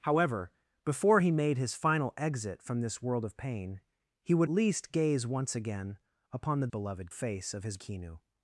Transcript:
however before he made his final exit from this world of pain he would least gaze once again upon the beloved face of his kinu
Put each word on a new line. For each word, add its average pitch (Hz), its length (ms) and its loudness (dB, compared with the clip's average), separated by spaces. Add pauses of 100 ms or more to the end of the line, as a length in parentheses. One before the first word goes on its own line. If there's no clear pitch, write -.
however 147 500 2 (320)
before 196 360 6
he 175 120 6
made 151 260 2
his 127 180 -2
final 156 420 2
exit 123 440 -4
from 120 200 -2
this 117 200 -4
world 123 220 0
of 104 140 -8
pain 98 440 -6 (420)
he 165 100 2
would 165 160 4
least 202 420 0
gaze 151 340 2
once 131 300 -4
again 101 440 -6 (320)
upon 143 280 -2
the 135 80 0
beloved 101 440 -6
face 101 440 -6
of 101 100 -8
his 104 160 -6
kinu 87 420 -10 (240)